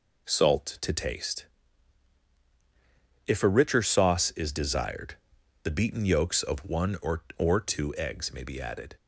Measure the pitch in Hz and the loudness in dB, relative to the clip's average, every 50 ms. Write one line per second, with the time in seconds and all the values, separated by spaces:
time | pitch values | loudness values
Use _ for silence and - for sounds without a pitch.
0 | _ _ _ _ _ - - - 82 76 71 69 - - - - - - 90 - | _ _ _ _ _ -6 2 4 6 6 4 2 0 -10 -10 -6 -4 -4 -4 -2
1 | - 64 - - - - - - - _ _ _ _ _ _ _ _ _ _ _ | -4 -4 -6 -6 -8 -8 -8 -10 -12 _ _ _ _ _ _ _ _ _ _ _
2 | _ _ _ _ _ _ _ _ _ _ _ _ _ _ _ _ _ _ _ _ | _ _ _ _ _ _ _ _ _ _ _ _ _ _ _ _ _ _ _ _
3 | _ _ _ _ _ - 110 - - 101 95 123 147 - - 120 104 - - - | _ _ _ _ _ 0 0 4 4 4 6 6 4 4 2 0 2 4 4 4
4 | 95 90 87 87 - - - - 82 76 73 - 71 71 78 69 57 50 50 - | 6 6 4 2 0 -2 -2 -4 -6 -4 -4 -4 -2 -2 -2 -2 -4 -4 -8 -10
5 | - - - _ _ _ _ _ _ _ _ _ _ - 76 85 110 113 - 113 | -12 -14 -16 _ _ _ _ _ _ _ _ _ _ -4 0 0 0 0 0 0
6 | 104 95 85 73 82 85 - - - - 69 67 - - 80 82 90 95 101 - | 2 4 4 4 4 2 0 -2 -2 -2 -4 -6 -4 -4 -2 0 0 -2 -2 -4
7 | - 78 82 80 _ _ - - 85 85 90 107 - - - - 73 73 - - | -2 -2 -2 -4 _ _ -4 0 2 2 2 2 0 -2 -4 -4 -4 -4 -4 -4
8 | 80 64 57 - - - - 64 62 62 67 64 62 58 58 - - - - _ | -6 -6 -6 -8 -10 -10 -8 -10 -10 -8 -8 -8 -8 -8 -8 -10 -12 -14 -18 _
9 | _ | _